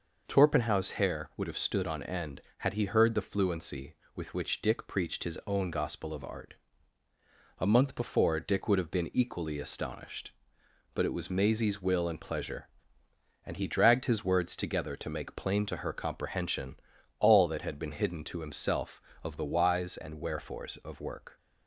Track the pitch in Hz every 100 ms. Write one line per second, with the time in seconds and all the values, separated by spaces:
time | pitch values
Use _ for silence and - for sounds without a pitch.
0 | _ _ - - 147 131 113 101 92 -
1 | 98 80 78 - 82 - - 101 87 80
2 | - 90 78 69 - _ 98 98 98 110
3 | 117 107 - 101 92 82 - 69 69 _
4 | _ - 82 90 85 - 104 - - 98
5 | 82 - 87 80 - 101 92 78 76 -
6 | 80 76 - 69 - - _ _ _ _
7 | _ _ _ _ _ _ 95 117 139 -
8 | - - 90 80 - 98 - 95 85 90
9 | 85 123 123 87 80 73 71 - 69 -
10 | - - - _ _ _ _ _ _ -
11 | 90 73 90 95 104 110 110 98 92 90
12 | 87 85 - 76 71 64 - _ _ _
13 | _ _ _ _ - 85 92 - 107 120
14 | - 110 92 92 87 - 87 87 71 71
15 | - 78 76 - - 101 101 85 87 -
16 | 82 76 73 92 87 - 67 - _ _
17 | _ _ 107 104 85 78 82 73 78 71
18 | 107 80 76 85 78 - - 80 - -
19 | - - 80 78 73 82 87 90 90 -
20 | 80 78 80 78 - 58 - - 78 78
21 | 73 53 - - _ _